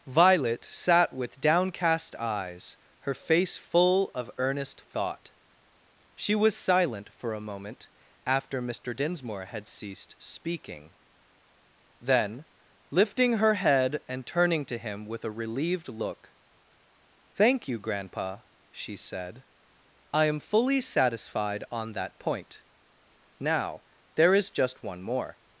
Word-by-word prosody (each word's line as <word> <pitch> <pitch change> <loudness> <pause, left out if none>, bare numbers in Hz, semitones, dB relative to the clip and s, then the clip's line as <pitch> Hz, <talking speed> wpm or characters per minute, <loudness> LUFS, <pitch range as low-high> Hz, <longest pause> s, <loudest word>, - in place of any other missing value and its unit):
Violet 150 -5 +5
sat 175 0 +4
with 130 +1 -7
downcast 165 0 +2
eyes, 100 -6 -4 0.2
her 140 - -2
face 165 +6 +2
full 180 +3 +3
of 125 -1 -5
earnest 135 +1 -1
thought. - - -6 0.8
She 205 - +1
was 215 0 +4
silent 170 - +2
for 115 -2 -6
a 105 - -6
moment 100 -1 -10 0.4
after 135 -1 0
Mister 120 0 -4
Dinsmore 130 - -4
had 105 +1 -8
ceased 100 -3 -2
speaking, 85 - -5 1.1
then 120 +1 +1 0.4
lifting 215 - +4
her 220 -1 +4
head 145 -6 +3
and 130 0 -6
turning 170 -2 +2
to 120 -2 -4
him 105 -2 -7
with 115 +1 -8
a 115 - -3
relieved 135 +11 -3
look, 110 0 -7 1.0
"Thank 235 - +4
you, 120 -4 -3
grandpa," 95 -1 -5 0.3
she - - -8
said. 95 +7 -4 0.7
"I 155 +1 +4
am 150 0 0
fully 250 - +2
satisfied 115 - +1
on 115 -1 -5
that - - -6
point. - - -5 0.8
Now, - - -1 0.3
there 170 +4 +7
is 200 0 +5
just 130 0 -1
one 90 -1 -9
more. 125 +5 -4
130 Hz, 125 wpm, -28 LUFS, 110-175 Hz, 1.1 s, there